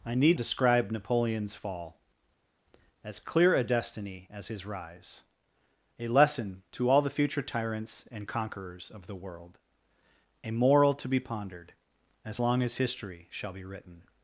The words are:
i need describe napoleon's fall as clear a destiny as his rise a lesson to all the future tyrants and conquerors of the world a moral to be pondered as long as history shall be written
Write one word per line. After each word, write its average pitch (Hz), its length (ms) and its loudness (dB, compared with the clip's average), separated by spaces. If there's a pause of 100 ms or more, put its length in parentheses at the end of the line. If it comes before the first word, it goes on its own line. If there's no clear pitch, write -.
i 120 120 -4
need 151 240 6
describe 120 560 4
napoleon's 110 600 0
fall 87 440 -8 (1040)
as 107 160 -8
clear 175 360 4
a 127 100 2
destiny 101 680 -4
as 104 160 -10
his 101 180 -6
rise 92 580 -10 (760)
a 120 80 -4
lesson 117 640 4
to 123 180 0
all 139 120 8
the 143 80 -2
future 143 340 0
tyrants 113 680 -6
and 104 160 -10
conquerors 98 640 -6
of 95 180 -16
the 101 100 -8
world 87 420 -12 (840)
a 110 60 -4
moral 139 440 6
to 135 140 -8
be 131 100 2
pondered 95 540 -6 (520)
as 110 140 -6
long 120 240 2
as 123 160 -2
history 92 540 -4
shall - 220 -8
be 92 120 -10
written 90 380 -14 (200)